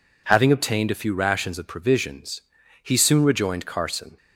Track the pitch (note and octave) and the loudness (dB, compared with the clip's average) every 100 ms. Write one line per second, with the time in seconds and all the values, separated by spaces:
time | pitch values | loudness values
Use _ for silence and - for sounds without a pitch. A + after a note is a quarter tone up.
0 | _ _ - G#2+ C3+ C#3 - G#2+ G#2+ G#2 | _ _ 4 4 6 2 0 -2 -2 -4
1 | A2 F#2+ F#2+ G2 F#2+ F2 F2 F2 G2 C3 | -4 -2 0 -2 -4 -10 -12 -6 0 0
2 | - C#2 - - _ _ _ _ - B2+ | -2 -12 -16 -16 _ _ _ _ -4 0
3 | - D3+ D3 A2+ G2 F2+ - - D#2+ - | 4 4 4 2 -2 -4 -6 -6 -6 -8
4 | - E2 _ | -12 -20 _